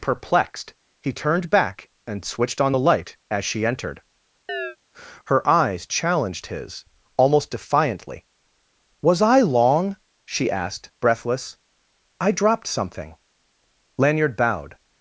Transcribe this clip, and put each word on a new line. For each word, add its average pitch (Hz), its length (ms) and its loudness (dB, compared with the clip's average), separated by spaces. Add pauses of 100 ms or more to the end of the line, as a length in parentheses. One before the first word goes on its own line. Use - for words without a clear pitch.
Perplexed, - 720 -2 (300)
he 135 100 -4
turned 165 380 -2
back 143 400 0 (160)
and 101 180 -8
switched - 340 -2
on 135 140 2
the 131 80 0
light 131 380 0 (120)
as 101 160 -4
she 107 220 -4
entered. 110 340 -6 (1300)
Her 135 200 2
eyes 139 380 2
challenged 151 640 -4
his 73 360 -10 (320)
almost 143 340 4
defiantly. 123 760 -2 (760)
"Was 175 220 4
I 240 180 6
long?" 151 560 2 (300)
she 120 240 -2
asked, 92 400 -6 (100)
breathless. 120 560 0 (640)
"I 190 120 2
dropped 214 340 0
something..." 85 500 -8 (800)
Lanyard 147 400 2
bowed 101 400 -2 (240)